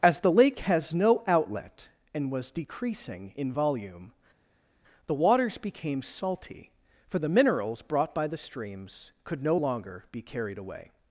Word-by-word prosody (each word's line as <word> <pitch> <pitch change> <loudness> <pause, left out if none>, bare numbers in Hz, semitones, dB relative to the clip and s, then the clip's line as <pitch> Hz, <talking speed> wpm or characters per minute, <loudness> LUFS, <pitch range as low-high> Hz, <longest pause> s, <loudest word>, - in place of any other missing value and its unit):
As 175 -1 +7
the 185 - +5
lake 255 +7 +7
has 165 -3 0
no 225 +6 +5
outlet 155 - 0 0.2
and 145 -3 -3
was 130 -1 -5
decreasing 145 - -7
in 135 -2 -4
volume, 115 -11 -3 0.9
the - - -1
waters 230 - +4
became 155 -9 -5
salty, 185 +7 -7 0.4
for 185 - -2
the 155 - -2
minerals 155 - +3
brought 150 +2 -1
by 155 -1 0
the 160 +2 -5
streams 100 -9 -11
could 155 -5 -7
no 160 +2 +3
longer 120 - -2
be 120 - -8
carried 110 -6 -7
away. 95 -2 -12
150 Hz, 150 wpm, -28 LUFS, 115-175 Hz, 0.9 s, As